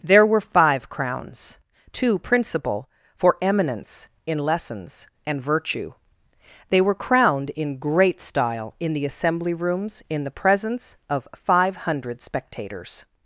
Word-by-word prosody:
There 205 +3 +9
were 215 0 +3
five - - +4
Crowns, - - -3 0.3
two 240 -6 +1
principal 165 - 0 0.3
for 180 -1 +4
Eminence 185 - 0 0.2
in 160 -2 -2
Lessons, 145 - 0 0.2
and 150 -2 -2
Virtue. 155 +4 -2 0.8
They 185 -1 +5
were 200 +1 +2
crowned 190 - +3
in 145 -3 -5
great 165 +6 +2
style 115 -2 -1
in 165 -2 -2
the 145 -1 -3
Assembly 170 +4 +1
Rooms 180 +5 -3
in 155 -2 -3
the 140 - -7
presence 220 +5 +1
of 140 -3 -3
five 185 0 +3
hundred 130 -7 -4
Spectators." - - -6
165 Hz, 130 wpm, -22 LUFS, 145-195 Hz, 0.8 s, There